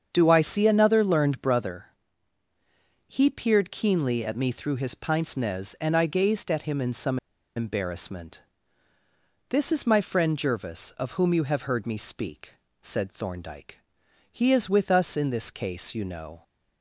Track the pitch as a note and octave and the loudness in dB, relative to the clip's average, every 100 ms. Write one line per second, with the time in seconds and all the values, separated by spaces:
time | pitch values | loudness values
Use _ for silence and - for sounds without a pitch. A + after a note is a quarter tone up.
0 | _ F3+ E3 E3 D#3+ G3+ G#3+ G#3 G#3+ A3 | _ 4 6 6 4 2 4 6 6 6
1 | G3+ D#3+ C#3+ C3 C3+ B2 G2 F2+ - _ | 4 4 2 0 0 0 0 -10 -16 _
2 | _ _ _ _ _ _ _ _ _ _ | _ _ _ _ _ _ _ _ _ _
3 | _ - C#4 - A#3 G#3+ F#3 - G#3+ F3+ | _ 2 2 2 2 2 2 -2 2 2
4 | C3+ A#2+ G#2+ A2 C3 - D3 C3 C3 - | 2 0 -2 -2 -2 -2 -4 -2 -4 -6
5 | - D#3+ D#3+ C3+ A2+ F#2 G2 - D#3 E3 | -2 -2 -2 -4 -2 -4 -8 -6 0 0
6 | E3 F#3 G3 G#3+ - D#3 - C#3+ B2 A#2 | 0 0 0 -2 -2 -4 -2 -2 -2 -2
7 | C#3 B2+ _ _ _ A#2 A2 G#2 F2+ F2 | -4 -4 _ _ _ -8 -4 -4 -4 -6
8 | - F#2 E2 - _ _ _ _ _ _ | -10 -12 -12 -18 _ _ _ _ _ _
9 | _ _ _ _ _ C4+ - D#4+ A#3+ G#3+ | _ _ _ _ _ -2 0 -2 2 2
10 | - F#3 D#3+ D3+ C#3+ A2 F2 E2 - - | 2 0 2 0 0 -2 -4 -12 -16 -8
11 | C3 - F3+ E3+ C#3 D3 - A#2+ A#2 A2 | -6 0 2 2 0 -2 -2 -4 -2 -6
12 | - - G2 D2+ - _ _ _ - A2+ | -8 -8 -8 -8 -20 _ _ _ -6 -4
13 | F#2+ - G2 F2+ E2 D2+ - - _ _ | -4 -6 -8 -6 -10 -14 -18 -20 _ _
14 | _ _ _ - B3 C4 - G3+ - F#3 | _ _ _ -2 2 2 2 0 4 2
15 | F3+ D3+ C#3+ A#2+ - - G2+ F2 - A2+ | 2 -2 -2 -2 -6 -8 -6 -6 -8 -6
16 | F#2+ E2+ D#2 E2 _ _ _ _ | -6 -6 -12 -14 _ _ _ _